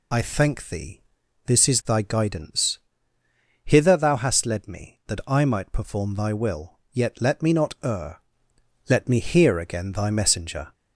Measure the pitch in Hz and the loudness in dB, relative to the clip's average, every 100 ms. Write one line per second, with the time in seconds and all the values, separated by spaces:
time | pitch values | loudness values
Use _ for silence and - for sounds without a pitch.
0 | _ 120 110 - 147 135 - 87 - - | _ -4 -2 0 0 0 -10 -10 -10 -18
1 | _ _ _ _ - 123 - 127 - 110 | _ _ _ _ 0 2 4 2 0 -2
2 | 104 110 107 87 78 - - - _ _ | 0 -2 -2 -4 -8 -4 -4 -6 _ _
3 | _ _ _ _ _ _ - 147 160 175 | _ _ _ _ _ _ 4 4 6 4
4 | 147 135 131 117 117 107 - 82 - _ | 2 0 0 0 -2 -4 -6 -16 -16 _
5 | - 107 - 135 143 107 92 - 101 104 | -10 -8 -2 2 2 0 -2 -6 -4 -4
6 | 101 101 107 107 113 80 78 _ _ 123 | -4 -2 -2 -2 -2 -4 -10 _ _ -2
7 | 120 - 123 - 160 165 151 - 131 101 | -2 0 -2 0 2 2 0 -2 -6 -4
8 | 76 - _ _ _ _ _ _ - 123 | -6 -14 _ _ _ _ _ _ 0 0
9 | - 120 - 175 160 85 85 87 95 98 | 2 -2 2 4 4 4 -4 -6 -6 -4
10 | 104 107 98 - 80 73 69 _ _ | -2 0 0 0 -4 -12 -12 _ _